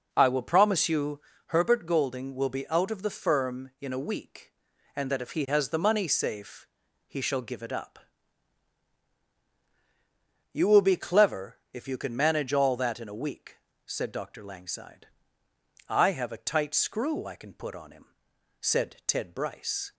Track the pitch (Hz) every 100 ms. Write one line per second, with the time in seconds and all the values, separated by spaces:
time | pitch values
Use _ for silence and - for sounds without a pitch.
0 | _ - 131 127 - 175 208 190 - 160
1 | 147 143 _ _ _ 165 170 240 170 165
2 | 135 127 135 131 135 135 135 165 190 196
3 | 202 - 185 147 131 127 131 _ 139 131
4 | 160 185 - - - _ _ _ _ -
5 | 135 131 123 160 131 151 131 160 196 214
6 | 180 - 131 107 101 - - _ _ _
7 | _ 139 - 135 117 113 117 123 - -
8 | _ _ _ _ _ _ _ _ _ _
9 | _ _ _ _ _ _ _ _ _ _
10 | _ _ _ _ _ 143 190 208 185 175
11 | - 185 190 101 101 - _ 123 135 131
12 | 131 120 151 160 135 143 139 123 127 117
13 | 110 107 147 - - - _ _ - -
14 | 120 107 98 - 101 92 90 - 87 -
15 | - _ _ _ _ _ _ - - 117
16 | 180 147 117 113 - 156 151 - - 214
17 | 285 277 98 90 104 - 110 90 78 78
18 | - _ _ _ _ _ - 139 113 -
19 | - 135 95 87 147 - - - -